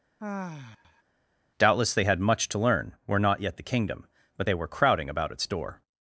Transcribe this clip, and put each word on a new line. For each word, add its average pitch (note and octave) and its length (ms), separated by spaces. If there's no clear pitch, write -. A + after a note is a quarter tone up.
Doubtless G#2+ 360
they G2+ 100
had F#2+ 160
much A2 280
to G#2 100
learn, G#2 360
were G2+ 140
not G2+ 200
yet F#2+ 160
the - 60
kingdom, G#2+ 440
but G2 120
they G2+ 80
were E2 140
crowding F2 420
about D2+ 220
its - 140
door. D#2 360